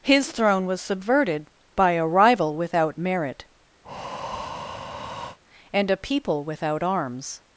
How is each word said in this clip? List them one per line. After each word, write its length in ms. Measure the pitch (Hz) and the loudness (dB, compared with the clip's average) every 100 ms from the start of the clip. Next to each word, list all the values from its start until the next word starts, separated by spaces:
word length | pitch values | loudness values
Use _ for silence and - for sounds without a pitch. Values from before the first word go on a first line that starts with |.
His 280 | - 277 262 | 6 4 4
throne 340 | - 220 190 | 2 2 2
was 160 | 185 185 | 0 -4
subverted 640 | - 190 196 277 240 151 151 _ _ | -4 -4 2 2 2 -2 -6 _ _
by 160 | - 185 | 2 4
a 160 | 170 160 | 4 2
rival 480 | 180 220 226 156 | 6 6 6 2
without 440 | 151 170 170 156 151 | 0 0 2 0 0
merit, 500 | 180 185 143 - - _ _ _ - - - - - - - - - - - - - - - - _ - - | -2 0 -2 -6 -18 _ _ _ -18 -14 -12 -10 -10 -10 -10 -10 -12 -12 -12 -12 -12 -12 -12 -16 _ -20 -4
and 160 | 202 196 | -2 0
a 80 | 190 | -2
people 480 | - 277 233 151 147 | 0 -2 0 -2 -2
without 360 | 156 156 151 | -4 -2 0
arms. 600 | 175 190 135 123 139 - _ | 0 0 -2 -6 -12 -14 _